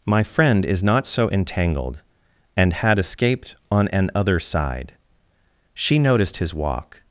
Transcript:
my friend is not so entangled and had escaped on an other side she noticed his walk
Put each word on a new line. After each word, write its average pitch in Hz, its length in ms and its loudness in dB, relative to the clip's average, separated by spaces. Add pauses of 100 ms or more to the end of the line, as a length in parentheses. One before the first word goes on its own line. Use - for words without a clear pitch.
my 107 180 2
friend 117 420 2
is 92 180 -2
not 110 220 2
so - 240 -2
entangled 82 720 -2 (560)
and 90 160 2
had 107 260 2
escaped - 560 -2 (160)
on 104 180 2
an 95 240 0
other 98 260 2
side 65 540 -4 (800)
she - 260 0
noticed 123 380 2
his 80 160 -4
walk 73 460 -6 (100)